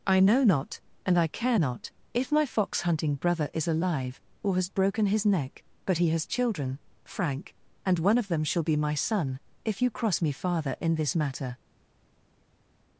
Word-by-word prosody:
I 190 -1 +5
know 215 +8 +6
not, 160 - +2 0.2
and 180 -2 +3
I 170 -1 +4
care 235 +7 +1
not, 130 -8 -1 0.2
if 250 +4 -1
my 305 0 +4
fox 215 -5 -1
hunting 160 -4 0
brother 165 0 0
is 160 0 -1
alive, 160 -6 -1 0.2
or 195 -3 0
has 185 0 0
broken 200 +2 +1
his 210 +1 +1
neck; 165 -10 0 0.2
but 185 -4 +1
he 175 -1 +3
has 160 -1 0
children, 155 - -1 0.2
Frank, 150 -5 -4 0.3
and 180 -3 +3
one 205 +8 +4
of 210 -5 -1
them 155 -2 0
shall 165 +2 +1
be 155 -1 +1
my 150 0 0
son 150 - -1 0.3
if 220 +1 -2
you 250 - +4
cross 220 -6 -1
me 155 -3 +2
farther 160 -3 -2
in 165 -1 +1
this 155 +1 0
matter." 135 -4 -3
170 Hz, 185 wpm, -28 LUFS, 150-200 Hz, 0.3 s, know